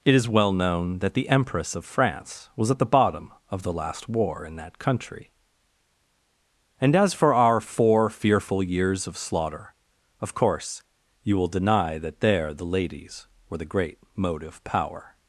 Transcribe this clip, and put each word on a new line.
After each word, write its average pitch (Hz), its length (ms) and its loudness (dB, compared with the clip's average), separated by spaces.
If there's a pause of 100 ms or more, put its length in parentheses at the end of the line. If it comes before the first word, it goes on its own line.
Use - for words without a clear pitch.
It 135 120 6
is 120 120 4
well 107 240 4
known 90 480 0
that 98 140 -2
the - 160 -2
Empress 131 460 0
of 85 100 -8
France - 680 -4
was 113 160 0
at 131 80 2
the 131 80 2
bottom 98 460 2 (180)
of 95 120 -6
the 87 100 -4
last 78 360 -8
war 85 380 -2
in 80 100 -12
that 80 220 -14
country. - 520 -4 (1500)
And 143 160 4
as 196 160 4
for 147 220 4
our 117 260 4
four 110 480 4
fearful 101 540 0
years 92 440 0
of 85 120 -12
slaughter, 78 560 -6 (480)
of 104 100 -8
course, - 500 -2 (400)
you 101 140 0
will 90 120 0
deny 90 500 0
that 80 220 -10
there 85 340 0
the 76 100 -10
ladies 85 640 -6 (220)
were 82 80 -8
the 80 80 -10
great 85 320 -4 (180)
motive 80 480 -6
power. 82 520 -6 (120)